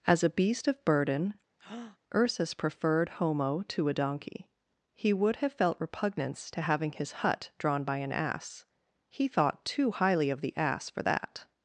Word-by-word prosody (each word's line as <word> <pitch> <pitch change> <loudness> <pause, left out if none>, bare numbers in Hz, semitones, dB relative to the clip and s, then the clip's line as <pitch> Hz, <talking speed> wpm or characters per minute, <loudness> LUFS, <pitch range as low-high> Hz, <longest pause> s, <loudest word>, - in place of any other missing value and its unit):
As 175 -1 +6
a 170 - +6
beast 195 - +1
of 280 0 +1
burden, 150 +6 +2 0.8
Ursus 220 -7 +2
preferred 160 +1 +1
Homo 150 -1 0
to 160 -5 0
a 145 - +1
donkey. 140 +1 -4 0.5
He 215 -3 +2
would 205 +3 +3
have 285 -1 -1
felt 180 -11 +1
repugnance 160 -4 -4
to 170 - -4
having 155 0 +1
his 145 -1 -6
hut - - -1
drawn 145 -2 0
by 140 0 -2
an 140 0 -4
ass; - - -4 0.4
he 275 -1 0
thought 265 - +1
too 275 -5 +1
highly 185 -7 +3
of 135 0 -3
the - - -4
ass - - -1
for - - -6
that. - - -1
165 Hz, 170 wpm, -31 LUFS, 145-205 Hz, 0.8 s, As